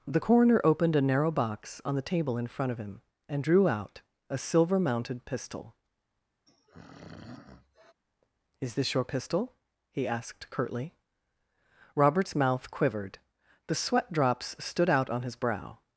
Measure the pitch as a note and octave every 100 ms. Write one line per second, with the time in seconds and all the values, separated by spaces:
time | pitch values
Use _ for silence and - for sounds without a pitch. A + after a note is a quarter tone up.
0 | - D3+ - A#3+ A#3+ A#3 D#3+ D3+ E3+ D#3
1 | C3+ C3+ D#3 D3 A2+ G#2 - - C#3+ C#3
2 | - F3 C#3+ A#2+ A#2+ - C3+ A2+ G#2 G2
3 | _ _ - C#3+ D3 F3+ F#3 G#2+ G2 -
4 | _ _ _ C3+ - E3 E3 F#3+ E3 A#2+
5 | A#2+ B2 - B2 - - A2 _ _ _
6 | _ _ _ _ _ _ _ - - -
7 | - - A#2 B2 - C2 _ _ - _
8 | _ _ _ _ _ _ B2+ C#3+ C3 C3+
9 | B2 C3 - E3+ B3+ _ _ _ _ -
10 | A#2 A#2 - - - - B2+ A#2+ D3+ _
11 | _ _ _ _ _ _ _ _ _ -
12 | C#3+ E3 F#3 D3+ C3 B2+ - - C#3+ G#2+
13 | G2 - _ _ _ _ - D#3+ - A#3+
14 | - D#3+ C3 A#2+ - - - - F3 C#3
15 | C3 A#2+ B2 - B2 G2+ - A2+ _